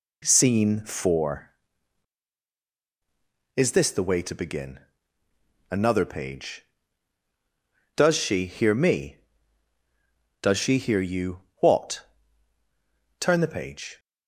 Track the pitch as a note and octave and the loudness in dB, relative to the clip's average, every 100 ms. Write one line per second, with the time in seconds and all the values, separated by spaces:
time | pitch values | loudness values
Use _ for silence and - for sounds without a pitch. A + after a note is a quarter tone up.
0 | _ _ - - C3 A2+ G#2+ G#2+ G#2+ - | _ _ 2 4 4 4 2 0 -4 -2
1 | F#2 E2 D2 C#2+ - _ _ _ _ _ | 0 0 0 -6 -12 _ _ _ _ _
2 | _ _ _ _ _ _ _ _ _ _ | _ _ _ _ _ _ _ _ _ _
3 | _ _ _ _ _ - B2+ F#3+ D#3 - | _ _ _ _ _ 0 2 2 2 0
4 | F#2 F2+ - F2 F2 D2+ C2+ C2+ _ _ | 0 0 -2 -8 -6 -6 -8 -14 _ _
5 | _ _ _ _ _ _ _ F#2+ A2+ G#2+ | _ _ _ _ _ _ _ 0 2 2
6 | F2 D#2+ C2+ C2+ - - _ _ _ _ | -2 -6 -10 -10 -14 -16 _ _ _ _
7 | _ _ _ _ _ _ _ _ _ - | _ _ _ _ _ _ _ _ _ 2
8 | D3+ D#3 - F#2+ F#2 - A2 G#2+ F3 F#2 | 2 2 -2 -2 -2 0 2 2 2 0
9 | C#2 _ _ _ _ _ _ _ _ _ | -6 _ _ _ _ _ _ _ _ _
10 | _ _ _ _ G2 G2 - C3+ - G2+ | _ _ _ _ 0 0 0 0 0 -2
11 | F#2 F#2 F#2 F2+ _ _ E3+ G2+ - - | 0 -4 -6 -8 _ _ 2 2 -2 -12
12 | - _ _ _ _ _ _ _ _ _ | -12 _ _ _ _ _ _ _ _ _
13 | _ _ - F3 E3 F2+ - C#2+ - - | _ _ 0 2 0 -4 -10 -12 -16 -18
14 | _ _ | _ _